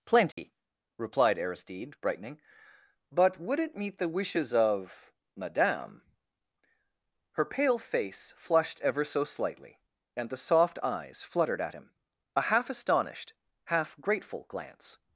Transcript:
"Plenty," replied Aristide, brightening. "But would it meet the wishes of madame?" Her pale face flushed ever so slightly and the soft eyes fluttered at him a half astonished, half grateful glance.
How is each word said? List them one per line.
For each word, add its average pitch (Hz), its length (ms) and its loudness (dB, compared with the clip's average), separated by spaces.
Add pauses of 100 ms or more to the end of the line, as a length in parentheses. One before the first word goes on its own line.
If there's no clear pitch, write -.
"Plenty," - 460 2 (460)
replied 113 400 2
Aristide, 92 640 -6
brightening. 101 400 -4 (680)
"But 180 260 4
would 208 220 -2
it 320 180 -4
meet 202 220 -6
the 175 100 0
wishes 165 420 -2
of 107 640 2 (220)
madame?" 87 680 -2 (1300)
Her 160 120 2
pale 269 320 0
face - 580 -4
flushed - 460 0
ever 139 240 0
so 143 180 -2
slightly - 560 -6 (380)
and 120 120 -6
the 127 140 -6
soft 170 400 4
eyes 85 400 -4
fluttered 123 380 0
at 82 140 -4
him - 180 -18 (420)
a 139 60 4
half 220 260 2
astonished, 151 680 -2 (320)
half 165 360 -2
grateful 190 440 0
glance. - 520 -6 (180)